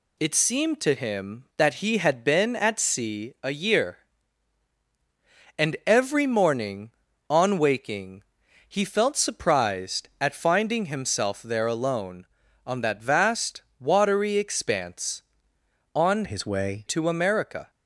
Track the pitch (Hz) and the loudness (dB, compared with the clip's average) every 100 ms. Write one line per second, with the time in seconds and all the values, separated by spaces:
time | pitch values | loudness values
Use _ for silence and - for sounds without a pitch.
0 | _ _ 156 - - 247 320 311 160 131 | _ _ -2 0 0 0 0 0 0 0
1 | 120 101 98 113 - - 151 - 208 226 | -2 -4 -6 -10 -12 0 0 2 -2 2
2 | 165 127 117 160 220 247 214 220 - - | 2 2 2 2 2 0 -2 0 -2 -2
3 | 113 104 113 _ 135 147 202 190 92 - | -4 -4 -8 _ -8 -4 0 2 0 -6
4 | _ _ _ _ _ _ _ _ _ _ | _ _ _ _ _ _ _ _ _ _
5 | _ _ _ _ - - 156 147 - 226 | _ _ _ _ -16 -2 -2 0 4 4
6 | 262 294 285 226 175 131 104 98 110 _ | 4 0 2 4 4 2 -4 -8 -14 _
7 | _ _ _ 156 190 196 147 131 - 104 | _ _ _ 2 4 4 2 2 -4 -8
8 | 92 95 _ _ _ _ _ 196 190 208 | -10 -18 _ _ _ _ _ -4 -2 2
9 | 247 - - 233 - 143 110 95 92 - | 0 0 -4 -2 2 4 2 -2 -6 -8
10 | - _ 139 - 170 180 220 233 175 143 | -8 _ -4 0 2 2 0 -4 -4 -6
11 | 123 - 101 101 113 113 113 117 131 123 | -4 -2 -2 -4 -4 -2 0 0 -2 -2
12 | 92 90 - _ _ _ - 127 113 104 | -6 -12 -20 _ _ _ -8 -4 -2 -2
13 | 113 151 208 233 - - _ _ 127 190 | 0 2 2 0 -8 -10 _ _ 2 4
14 | 202 202 208 202 202 - - 101 87 - | 4 2 0 -2 -2 -4 -2 -2 -4 -8
15 | - - _ _ _ _ _ _ _ 147 | -8 -8 _ _ _ _ _ _ _ 0
16 | 175 208 202 104 - 98 98 101 - 165 | 2 2 -2 -6 -4 -2 -2 -4 -4 -2
17 | 160 165 180 214 147 - - _ | 0 0 0 0 -4 -10 -14 _